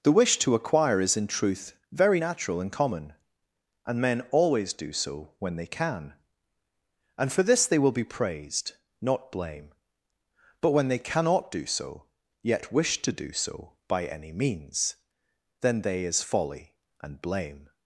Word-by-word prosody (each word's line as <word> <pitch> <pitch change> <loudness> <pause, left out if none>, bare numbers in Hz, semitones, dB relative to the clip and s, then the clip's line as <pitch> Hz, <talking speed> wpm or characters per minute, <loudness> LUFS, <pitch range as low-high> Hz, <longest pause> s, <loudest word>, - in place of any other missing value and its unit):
The 145 - +7
wish 235 +9 +7
to 125 - +4
acquire 155 +1 +3
is 95 0 +4
in 105 -1 -2
truth 100 -1 -2
very 185 +1 +5
natural 165 - -2
and 95 +2 -5
common, 85 - -2 0.7
and 120 0 -3
men 125 -1 +2
always 145 - +3
do - - -10
so 75 +2 -4
when 90 -4 -5
they 85 0 -7
can, 85 - -5 1.0
and 130 +1 -1
for 190 - +4
this 245 +3 +6
they 160 - +3
will 140 -1 +5
be 120 -3 -2
praised 75 -8 -4 0.3
not 130 +2 -2
blame; 75 -5 -9 0.9
but - - +4
when 145 -2 +3
they 125 -1 +1
cannot 165 +6 +1
do - - -6
so, - - -4 0.4
yet - - -1
wish - - +2
to - - +1
do - - -10
so - - -4 0.2
by 90 -2 0
any 80 -1 -10
means, 80 - -1 0.6
then 120 -3 +2
they 90 -2 -2
is 85 - +2
folly - - -4 0.3
and 70 -1 -14
blame. 75 -6 -6
110 Hz, 160 wpm, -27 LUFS, -, 1.0 s, The